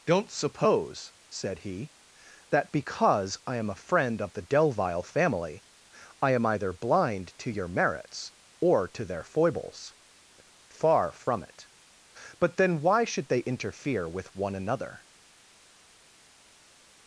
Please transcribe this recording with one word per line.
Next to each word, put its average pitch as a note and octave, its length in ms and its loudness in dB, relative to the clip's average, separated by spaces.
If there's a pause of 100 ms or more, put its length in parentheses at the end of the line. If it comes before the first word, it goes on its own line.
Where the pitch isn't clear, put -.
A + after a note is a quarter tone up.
"Don't F#3 240 2
suppose," - 800 0 (160)
said F#2+ 300 -8
he, G2+ 320 -8 (580)
"that - 220 0
because C#3 760 0
I B2+ 120 -4
am A2 120 -4
a G2 60 -6
friend B2+ 440 0
of G#2 140 -6
the G#2 80 -8
Delvile G#2 640 2
family, F#2 600 -2 (600)
I C3+ 80 4
am A#2+ 120 2
either G#2 300 0
blind A2+ 640 0
to - 140 -8
your G2+ 180 -4
merits, F#2+ 640 -4 (280)
or C3+ 260 4
to - 180 -8
their E2 200 -8
foibles, - 720 -2 (720)
far B2 420 2
from A2 320 -2
it; - 240 -20 (720)
but - 180 2
then F3+ 240 4
why G3+ 220 4
should F#3+ 240 -4
they B2 140 2
interfere A2 680 -4
with F2+ 240 -8
one G2 220 -4
another? G2 500 -6 (2000)